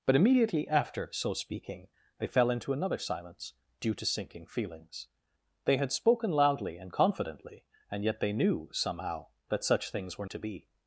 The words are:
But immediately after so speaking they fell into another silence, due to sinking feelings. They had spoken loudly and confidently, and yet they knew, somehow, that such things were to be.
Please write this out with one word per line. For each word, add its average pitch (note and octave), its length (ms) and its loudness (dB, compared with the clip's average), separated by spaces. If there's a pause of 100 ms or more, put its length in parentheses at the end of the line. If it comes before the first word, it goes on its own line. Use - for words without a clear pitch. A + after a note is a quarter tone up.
But C3 100 6
immediately G#3+ 520 6
after A#2+ 440 0
so - 220 -2
speaking F#2+ 540 -8 (320)
they G#2+ 80 -2
fell B2 220 4
into B2 240 -2
another D3 240 0
silence, F2 560 -8 (260)
due A2 160 0
to - 100 -10
sinking F2 420 -6
feelings. E2 600 -8 (580)
They C#3 120 4
had C3+ 140 -2
spoken A#3 400 2
loudly C#3+ 460 2
and F2+ 140 -12
confidently, G#2 760 -2 (240)
and G#2 140 -4
yet G#2+ 160 0
they G#2 120 0
knew, A2 400 0
somehow, E2+ 560 -4 (220)
that G#2 140 0
such - 280 0
things F#2+ 260 -8
were G2+ 140 -6
to - 80 -8
be. G2 280 -8 (200)